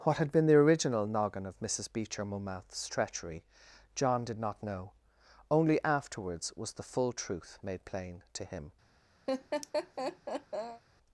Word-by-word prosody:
What 155 -2 +4
had 160 -3 +1
been 160 0 +6
the 155 - +10
original 145 -7 +7
noggin 105 -2 -1
of 95 +1 -12
Missus 105 -2 -1
Beecher 110 -2 -4
Monmouth's 100 -2 -6
treachery, 85 0 -3 0.5
John 125 -3 +3
did 115 -2 -6
not 105 -1 -4
know; 100 -1 -7 0.6
only 155 0 +6
afterwards 140 - -1
was - - -6
the - - -12
full 125 -1 +1
truth - - -7
made 95 -2 -7
plain 90 -1 -9
to - - -7
him. 75 - -11
105 Hz, 135 wpm, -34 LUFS, 95-140 Hz, 0.6 s, the